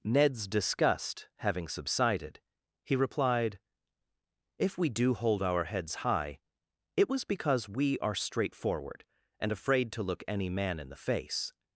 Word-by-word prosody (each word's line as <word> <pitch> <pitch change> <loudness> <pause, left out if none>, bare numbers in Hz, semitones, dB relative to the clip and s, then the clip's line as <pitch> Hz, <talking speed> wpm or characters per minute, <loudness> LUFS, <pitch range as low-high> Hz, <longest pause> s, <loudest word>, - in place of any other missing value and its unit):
Ned's 125 -2 +4
disgust 105 -1 +1
having 85 -2 -1
subsided, 80 - 0 0.4
he 135 - +1
replied 125 -6 +2 1.0
"If 190 - 0
we 175 -4 +2
do 125 +1 +3
hold 110 -3 +1
our 90 -2 +2
heads 80 0 -3
high, 75 -2 -1 0.6
it - - +7
was 270 0 -1
because 135 - 0
we 140 +6 +1
are 105 -1 -1
straightforward, - - -2 0.3
and 110 - -1
afraid 125 +3 +2
to 115 - -3
look 90 -3 -4
any 100 -3 -2
man 95 -2 -1
in 70 -3 -11
the 70 - -13
face. - - -2
110 Hz, 145 wpm, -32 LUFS, 95-135 Hz, 1.0 s, it